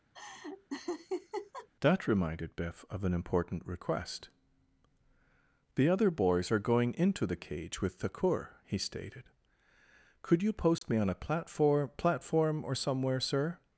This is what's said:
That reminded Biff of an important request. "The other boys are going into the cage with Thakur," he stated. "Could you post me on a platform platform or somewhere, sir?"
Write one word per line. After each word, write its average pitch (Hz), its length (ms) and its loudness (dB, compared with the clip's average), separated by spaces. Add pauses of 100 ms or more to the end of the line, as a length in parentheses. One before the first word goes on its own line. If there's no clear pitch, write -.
(1800)
That 165 280 2
reminded 85 480 -2
Biff - 340 -6
of 95 140 -6
an 90 100 0
important 87 500 -2
request. - 640 -8 (1500)
"The 131 120 4
other 196 220 4
boys 90 400 4
are 110 80 4
going 120 360 2
into 190 300 2
the 87 120 -2
cage - 440 -8
with 92 140 0
Thakur," - 560 -2 (140)
he 104 140 -4
stated. - 500 -10 (920)
"Could 170 220 4
you 214 100 0
post - 360 0
me 117 80 0
on 104 120 4
a 90 60 0
platform 147 840 0
platform 156 680 0
or 135 100 -2
somewhere, 131 460 0
sir?" 147 400 -2 (160)